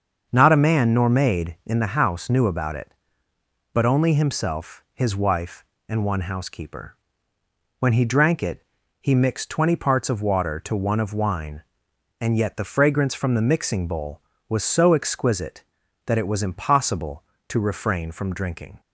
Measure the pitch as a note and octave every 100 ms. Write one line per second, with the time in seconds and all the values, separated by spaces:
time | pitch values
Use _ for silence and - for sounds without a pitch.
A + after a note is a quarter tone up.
0 | _ _ _ B2 D3 D#3 D3+ D#3+ A#2 A#2+
1 | A#2+ B2 C#3 F2+ E2+ - - A2+ G#2+ C3
2 | A#2 F2 - B2+ A2+ E2+ D#2 C#2+ - _
3 | _ _ _ _ _ _ _ A#2+ A#2 C#3
4 | E3 D3 D3 - G2 D#2 - - _ -
5 | B2+ G2 G2 F2 F2 - _ _ - A2+
6 | G#2 F#2+ F2 F#2 - - D#2 B1+ G#1 _
7 | _ _ _ _ _ _ _ _ B2+ A#2
8 | A#2 C3 D#3 E3+ F2+ - _ _ _ _
9 | - C3 B2+ - - - D#3 E3+ C#3+ C3
10 | - A2 G#2 F#2+ E2+ D#2 - G#2+ F#2+ G#2+
11 | G#2 G#2+ G#2+ F2 D2+ D2+ _ _ _ _
12 | _ _ A#2 A2+ G#2+ - G2+ - D3 C#3+
13 | C#3 - C3 A#2 A2+ D#3 - G2+ F2 E2
14 | D2 D2 _ _ _ A2 - - F3 D#3+
15 | - - B2+ G2 D2+ - _ _ _ _
16 | - A2+ F#2+ G#2 G2+ F2 - C#3+ - F2+
17 | D#2 D2 _ _ _ A#2 G#2 F#2+ A2 F2+
18 | E2 - G2 F2+ F#2 E2 - - _